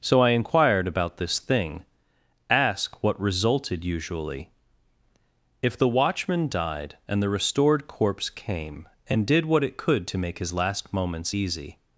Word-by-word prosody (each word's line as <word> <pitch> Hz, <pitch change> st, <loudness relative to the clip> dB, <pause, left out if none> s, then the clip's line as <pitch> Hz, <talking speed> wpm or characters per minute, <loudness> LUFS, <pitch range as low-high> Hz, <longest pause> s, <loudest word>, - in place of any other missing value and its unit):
So 130 Hz, -, +5 dB
I 125 Hz, -1 st, +7 dB
inquired 120 Hz, -, +4 dB
about 85 Hz, -2 st, -2 dB
this -, -, 0 dB
thing; -, -, -2 dB, 0.6 s
ask -, -, +2 dB
what 105 Hz, -1 st, +1 dB
resulted 100 Hz, -1 st, 0 dB
usually? 80 Hz, -4 st, -6 dB, 1.1 s
if 125 Hz, -1 st, 0 dB
the 130 Hz, -, +4 dB
watchman 160 Hz, +6 st, +1 dB
died, 80 Hz, -, -5 dB
and 100 Hz, 0 st, 0 dB
the 100 Hz, -, 0 dB
restored 140 Hz, +8 st, +2 dB
corpse 100 Hz, -2 st, -1 dB
came 80 Hz, -6 st, -8 dB, 0.2 s
and 110 Hz, -2 st, +1 dB
did 160 Hz, +2 st, +4 dB
what 155 Hz, -2 st, +3 dB
it 130 Hz, -1 st, -3 dB
could 125 Hz, -, 0 dB
to 95 Hz, -, -4 dB
make 90 Hz, -2 st, -4 dB
his 90 Hz, -3 st, -4 dB
last 95 Hz, +3 st, -2 dB
moments 90 Hz, -2 st, -3 dB
easy. 95 Hz, -5 st, -4 dB
100 Hz, 150 wpm, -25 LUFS, 85-130 Hz, 1.1 s, I